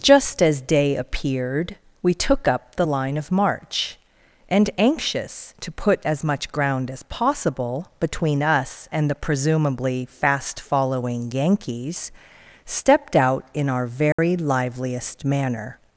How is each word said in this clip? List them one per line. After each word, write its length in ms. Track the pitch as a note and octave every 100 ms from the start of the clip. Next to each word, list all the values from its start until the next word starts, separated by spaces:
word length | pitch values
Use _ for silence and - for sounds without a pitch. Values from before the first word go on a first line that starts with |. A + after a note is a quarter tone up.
Just 400 | - C#4 - -
as 200 | E3 C#3+
day 340 | B2+ D3+ C#3+
appeared 800 | C3+ C3 - C#3+ C3 B2+ C#3 F3 - _ _
we 140 | F3+
took 340 | F3 - C#4 D#3+
up 300 | B2+ - -
the 80 |
line 340 | E3 C#3 C3+ D3
of 140 | C#3+
march, 680 | F#3 G3+ A#2+ - - - - _ _ _ _ _
and 220 | G3+ G#3 -
anxious 760 | A3+ D#4+ - B2+ G2+ - - -
to 120 | -
put 260 | - G#3 F#3+
as 180 | - D3+
much 300 | D#3 C#3 -
ground 360 | D3 C#3 C3+ B2+
as 100 | C3
possible 880 | - - B3 D4 D#3+ C3 A#2+ C3 F#3 _
between 420 | D#3+ - D#3+ C#3+
us 480 | D3+ D3 C3+ - -
and 180 | D#3 D3
the 60 | C#3+
presumably 920 | - C#3+ C#3+ D#3+ D3+ B2 C3 B2+ B2+
fast 520 | - C#3+ C#3 - -
following 720 | - C#3 C3 C3 B2 A#2+ A#2+
Yankees, 800 | B2+ D#3 G3+ - A#2+ C3 F3+ - - - - - -
stepped 520 | - - - D4+ - D#3+
out 300 | C3 C3+ - D3+
in 120 | C#3
our 200 | B2+ B2
very 480 | B2 D3+ D3+ E3 F3+
liveliest 880 | D3+ C3 B2+ B2 B2+ B2 - -
manner. 560 | C#3 C#3 C3 A2+ G#2+ - _